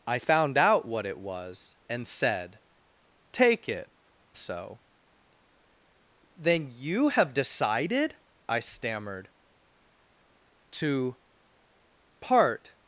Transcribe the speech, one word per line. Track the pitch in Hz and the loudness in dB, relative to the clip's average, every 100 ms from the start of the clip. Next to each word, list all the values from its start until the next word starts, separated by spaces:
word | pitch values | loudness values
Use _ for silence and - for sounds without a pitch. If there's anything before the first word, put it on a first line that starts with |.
| - | -2
I | 123 | -2
found | - 160 151 139 | 4 4 4 4
out | 180 214 | 6 4
what | 113 113 98 | 2 -4 -4
it | 90 | -6
was, | 98 92 92 92 - - - | -8 -8 -8 -12 -16 -20 -8
and | 120 117 | -8 -4
said, | - 131 98 90 95 _ _ _ _ _ _ _ | 0 0 0 -6 -16 _ _ _ _ _ _ _
'Take | - 247 233 - | 4 4 4 -2
it.' | 92 - _ _ _ _ | -6 -8 _ _ _ _
So." | - - 87 98 104 _ _ _ _ _ _ _ _ _ _ _ _ _ _ _ - | -10 -8 -8 -10 -16 _ _ _ _ _ _ _ _ _ _ _ _ _ _ _ -2
"Then | 160 170 139 | 2 2 0
you | 120 139 196 294 | -10 -4 0 2
have | 254 160 | 2 2
decided?" | 127 127 - 117 113 165 254 302 - _ _ - | 2 0 0 0 0 0 -2 -2 -6 _ _ -4
I | 117 | -2
stammered. | - - 120 110 104 95 95 _ _ _ _ _ _ _ _ _ _ _ _ _ _ | -2 -6 -4 -6 -8 -12 -14 _ _ _ _ _ _ _ _ _ _ _ _ _ _
"To | - 156 139 127 123 _ _ _ _ _ _ _ _ _ _ | -4 -2 -2 -4 -8 _ _ _ _ _ _ _ _ _ _
part. | - 254 151 110 - _ | 2 4 4 0 -12 _